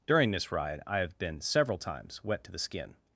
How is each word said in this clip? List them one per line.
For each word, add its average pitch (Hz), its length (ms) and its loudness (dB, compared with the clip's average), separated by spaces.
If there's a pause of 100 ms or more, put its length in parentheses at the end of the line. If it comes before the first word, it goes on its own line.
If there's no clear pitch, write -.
During 143 240 6
this 95 200 -2
ride 76 360 -2
I 101 100 0
have 90 200 0
been 80 240 -4
several 131 360 2
times 67 460 -8
wet 104 220 -2
to 95 60 -16
the 85 80 -8
skin. - 360 -6 (200)